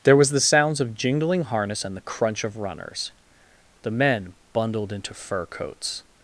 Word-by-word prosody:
There 135 - +10
was 140 0 +7
the 140 - +3
sounds 150 +1 +6
of 115 -5 -3
jingling 155 +9 +1
harness 105 -6 -2
and 95 0 -7
the 95 - -12
crunch 110 +1 -2
of 110 -1 -5
runners. 100 -7 -7 0.7
The - - -4
men 115 -7 +2 0.2
bundled 110 -2 -2
into 100 -2 -8
fur - - -5
coats. - - -7
115 Hz, 175 wpm, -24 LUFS, 105-140 Hz, 0.7 s, There